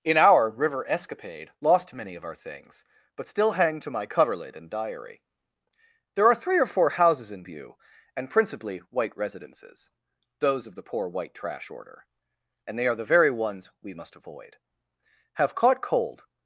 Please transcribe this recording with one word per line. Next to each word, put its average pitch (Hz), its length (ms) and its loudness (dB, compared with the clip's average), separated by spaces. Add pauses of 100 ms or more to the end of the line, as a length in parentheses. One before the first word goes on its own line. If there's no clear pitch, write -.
In 160 140 2
our 156 320 8
river 131 400 -4
escapade 92 600 -8 (100)
lost 165 320 2
many 104 220 -12
of 85 80 -14
our 82 100 -8
things, - 500 -16 (320)
but 135 120 -8
still 214 240 2
hang 165 300 2
to 147 100 -8
my 107 160 -4
coverlid 95 480 0
and 82 120 -14
diary. 85 540 -8 (960)
There 202 100 4
are 233 80 8
three 359 240 0
or 294 80 4
four 175 240 2
houses 147 420 2
in 95 120 -12
view, 78 320 -14 (420)
and 165 120 -8
principally 107 500 0 (100)
white 117 260 -2
residences, - 760 -10 (480)
those 135 260 0
of 107 80 -16
the 90 100 -14
poor 104 240 -4
white 87 280 -6
trash 78 340 -10
order, 50 380 -18 (580)
and 110 140 -8
they 123 80 0
are 120 80 2
the 110 100 -8
very 156 240 6
ones 110 400 -4 (140)
we 98 100 -12
must 82 220 -14
avoid. 69 420 -18 (760)
Have 147 220 0
caught - 280 4
cold 92 400 -2 (220)